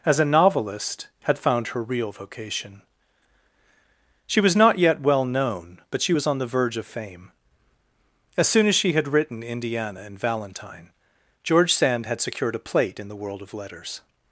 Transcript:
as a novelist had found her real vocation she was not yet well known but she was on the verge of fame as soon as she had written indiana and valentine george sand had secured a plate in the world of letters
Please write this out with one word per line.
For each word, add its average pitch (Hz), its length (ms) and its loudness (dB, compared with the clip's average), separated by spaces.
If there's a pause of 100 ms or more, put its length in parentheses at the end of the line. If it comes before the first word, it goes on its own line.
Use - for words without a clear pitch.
as 147 140 4
a 156 60 4
novelist 147 800 2 (140)
had - 160 0
found 120 320 0
her 120 140 -4
real 117 280 -4
vocation 101 720 -12 (1400)
she - 160 2
was 190 140 4
not 214 240 6
yet 165 220 4
well 139 240 4
known 110 540 -2 (120)
but 127 100 -4
she - 120 0
was 156 140 2
on 143 140 0
the 131 80 -2
verge 120 300 0
of 113 80 -8
fame 98 460 -12 (1040)
as 214 100 2
soon 214 200 4
as 196 80 4
she 180 180 2
had 151 160 2
written 139 340 0
indiana 117 580 -6
and 101 200 -16
valentine 101 680 -6 (520)
george 170 320 4
sand 123 320 2
had 113 160 -4
secured 117 320 -4
a 113 60 -6
plate 120 400 -2
in 101 80 -12
the 104 80 -12
world 101 260 -8
of 95 120 -14
letters 95 480 -12 (300)